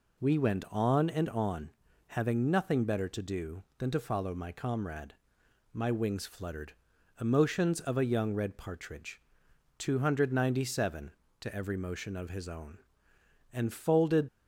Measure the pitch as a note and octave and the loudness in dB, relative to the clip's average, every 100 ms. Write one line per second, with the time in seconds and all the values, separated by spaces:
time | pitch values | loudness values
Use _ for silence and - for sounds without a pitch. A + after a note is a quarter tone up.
0 | _ _ C3 D3+ B2+ F#2+ - G#2+ A#2 C#3 | _ _ 0 4 4 2 -2 2 4 4
1 | D#3+ D#3 E3 A2+ G#2 E2 D#2+ _ _ _ | 4 0 0 0 0 -2 -8 _ _ _
2 | _ - A#2 A#2 B2+ F#3 - C#3 A2 G#2 | _ -2 0 2 2 2 2 0 2 0
3 | F#2+ - F#2+ F#2+ D#2+ F2 - _ B2+ B2 | -2 -4 -4 -4 -4 -10 -14 _ -2 -2
4 | - G#2 F#2+ F2+ E2+ - B2+ A#2 F#2+ D2+ | -2 -2 -2 -4 -6 -6 -4 -2 -4 -6
5 | C#2 - _ _ _ _ _ A#2 A#2 A2+ | -12 -18 _ _ _ _ _ -4 -2 0
6 | A2 G2 - - F2 D#2+ D2+ - _ _ | 0 -2 -6 -8 -8 -6 -10 -14 _ _
7 | _ - A#2 C3 D3+ - E3+ E3 - B2+ | _ -4 2 4 4 4 0 0 -2 0
8 | B2+ A#2 A2 G#2 G#2 - - F2 - D2+ | 2 2 2 0 -2 -4 -12 -10 -10 -12
9 | - - _ _ _ _ _ _ - C3 | -14 -18 _ _ _ _ _ _ -2 2
10 | D3 C#3+ C#3 B2+ B2+ B2+ C3 - G2+ D#2+ | 2 2 2 4 2 2 -2 0 0 -2
11 | C#2+ _ _ _ - G2+ G2 F#2+ F#2 F2 | -12 _ _ _ -8 -6 -4 -2 -4 -6
12 | G#2+ F#2+ F2 F#2+ F2 E2 D2+ F#2 _ _ | -6 -8 -6 -8 -8 -10 -12 -18 _ _
13 | _ _ _ _ _ B2 A#2 - - D#3+ | _ _ _ _ _ -4 -4 -2 4 4
14 | E3 D#3+ C#3+ _ | 6 4 2 _